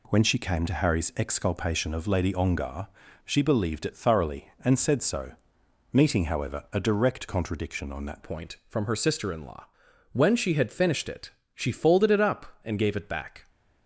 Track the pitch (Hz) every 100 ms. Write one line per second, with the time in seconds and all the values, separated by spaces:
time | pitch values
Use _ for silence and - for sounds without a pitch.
0 | - 131 110 123 - 85 85 80 90 82
1 | - - - - 95 87 87 82 82 80
2 | 82 95 92 90 92 80 65 71 101 -
3 | - - - 147 139 127 87 78 - -
4 | 123 107 80 71 - _ 127 131 - 139
5 | - 71 65 - _ _ _ _ _ 120
6 | 151 104 78 78 69 71 - 101 104 104
7 | 123 - - 92 82 78 80 - 71 69
8 | 71 - - 80 82 - _ 113 107 110
9 | 156 151 101 82 67 - - _ _ _
10 | _ 117 165 233 190 151 117 - 180 139
11 | - - - _ _ - 127 - 156 185
12 | 208 208 208 - - - - 104 208 101
13 | - 80 - - - _ _ _